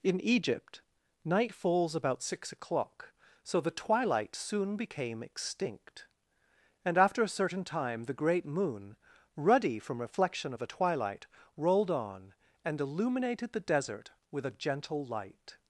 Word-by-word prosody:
In 185 -1 +3
Egypt 235 +5 +1 0.4
night 200 +6 +3
falls 175 -3 +2
about 135 -6 0
six - - -4
o'clock, - - -4 0.3
so 180 - +1
the 165 +1 -1
twilight 215 - +2
soon 205 -1 -1
became 130 - -5
extinct - - -7 0.8
and 175 0 +1
after 195 +5 +7
a 225 - +5
certain 190 -1 -1
time 125 -9 -3
the 140 - -4
great 170 +5 +2
moon, 145 - -3 0.4
ruddy 165 - +5
from 120 +2 -6
reflection 180 - 0
of 120 - -8
the - - -5
twilight, 170 - -1 0.3
rolled 185 +6 +4
on 100 - -4 0.3
and 155 -3 -2
illuminated 240 - -1
the 220 - -2
desert 155 -7 -1 0.2
with 140 -1 -5
a 135 - -2
gentle 145 +1 -3
light. 110 -5 -9
165 Hz, 140 wpm, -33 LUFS, 135-195 Hz, 0.8 s, after